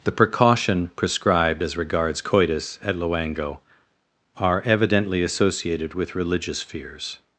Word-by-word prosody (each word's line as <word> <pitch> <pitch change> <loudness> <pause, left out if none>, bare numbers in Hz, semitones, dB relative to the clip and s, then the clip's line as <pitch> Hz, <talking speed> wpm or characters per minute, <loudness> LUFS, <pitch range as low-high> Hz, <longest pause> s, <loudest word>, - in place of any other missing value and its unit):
The - - 0
precaution 120 -8 +3
prescribed 85 -3 +1
as 85 - -3
regards 80 -2 -1
coitus 80 -3 +1
at 100 -3 -2
Loango 80 -4 -4 0.8
are 90 0 +1
evidently 105 -5 +2
associated 85 -3 -1
with 90 0 -5
religious 90 -1 -2
fears. - - -10
90 Hz, 115 wpm, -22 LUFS, 80-95 Hz, 0.8 s, precaution